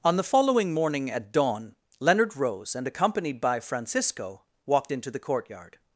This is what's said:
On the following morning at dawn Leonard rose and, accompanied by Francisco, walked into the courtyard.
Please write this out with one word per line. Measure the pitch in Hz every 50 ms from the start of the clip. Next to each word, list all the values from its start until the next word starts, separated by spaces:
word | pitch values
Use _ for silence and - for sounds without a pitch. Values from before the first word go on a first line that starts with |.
| -
On | 170 175
the | 190 180
following | - - 262 277 269 254 233 202 180 160
morning | 156 160 156 147 143 135 127
at | 110 120 104 101
dawn | 110 151 139 127 107 107 110 107 - _ _ _ _ _
Leonard | 131 160 185 214 233 214 -
rose | 135 139 120 104 95 101 -
and, | - 127 127
accompanied | 135 - - 175 214 202 208 175 151 135 117
by | 135 123 123 117
Francisco, | - - 135 123 117 - - 262 254 - - - 104 92 95 - _ _ _ _ _
walked | - 143 139 139 -
into | 139 127 110 139
the | 113 127
courtyard. | - - 139 120 - - 104 90 90 - - _ _ _ _